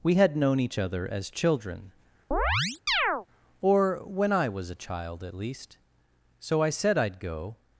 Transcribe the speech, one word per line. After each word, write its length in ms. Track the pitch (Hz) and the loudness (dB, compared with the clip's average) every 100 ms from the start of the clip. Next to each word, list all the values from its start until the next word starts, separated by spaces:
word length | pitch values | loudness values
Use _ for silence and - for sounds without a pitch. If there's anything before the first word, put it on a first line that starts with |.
We 120 | 165 | 4
had 220 | 180 190 147 | 6 6 6
known 220 | 139 135 | 2 4
each 200 | 123 - | 0 0
other 280 | 92 90 92 | -2 -2 -4
as 220 | 104 92 | -6 -6
children, 600 | - 170 139 107 87 95 _ _ _ _ 339 539 - - 277 - 831 494 277 - _ _ _ | 0 2 2 -2 -10 -14 _ _ _ _ -2 0 0 -4 -8 -4 0 0 -2 -6 _ _ _
or 400 | 190 196 190 175 - | 2 4 4 -2 -6
when 260 | 190 202 | -2 2
I 180 | 196 135 | 2 0
was 200 | 98 87 | -2 -8
a 60 | 87 | -10
child, 460 | - 87 85 85 | -8 -6 -6 -8
at 140 | 90 92 | -10 -6
least. 420 | 110 135 - - _ _ _ _ _ _ | -6 -8 -16 -20 _ _ _ _ _ _
So 220 | - 160 | -2 2
I 80 | 156 | 2
said 280 | - 208 180 | 2 2 2
I'd 220 | 107 92 | 0 -2
go." 360 | 90 80 90 113 _ | -8 -6 -8 -12 _